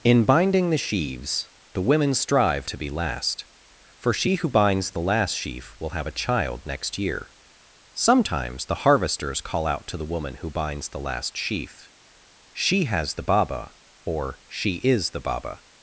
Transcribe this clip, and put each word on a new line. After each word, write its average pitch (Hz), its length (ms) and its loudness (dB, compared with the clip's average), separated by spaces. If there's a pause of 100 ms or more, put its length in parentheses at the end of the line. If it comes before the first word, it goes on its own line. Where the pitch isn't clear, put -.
In 120 220 8
binding 180 460 4
the 156 80 2
sheaves 71 680 -4 (240)
the 95 80 0
women 139 340 4
strive 95 520 2
to - 100 -8
be 69 120 -6
last, - 540 -4 (540)
for 117 160 2
she 190 220 2
who - 120 -2
binds 101 440 4
the 85 80 -4
last 95 340 2
sheaf - 460 -8
will 78 100 -6
have 76 160 -6
a 76 60 -6
child 71 520 -2
next - 320 -8
year. 92 360 -4 (600)
Sometimes 71 760 2
the - 200 -2
harvesters 90 560 2
call 80 240 -2
out 73 220 -2
to 85 100 -8
the 78 80 -4
woman 76 300 -4
who 80 140 -8
binds 76 400 -4
the 71 100 -10
last 65 360 -6
sheaf, - 540 -6 (600)
"She - 320 2
has 90 300 -2
the 76 100 -6
Baba," 78 500 0 (300)
or 73 420 -4
"She - 380 -2
is 123 260 2
the 73 100 -6
Baba." 60 440 -6 (180)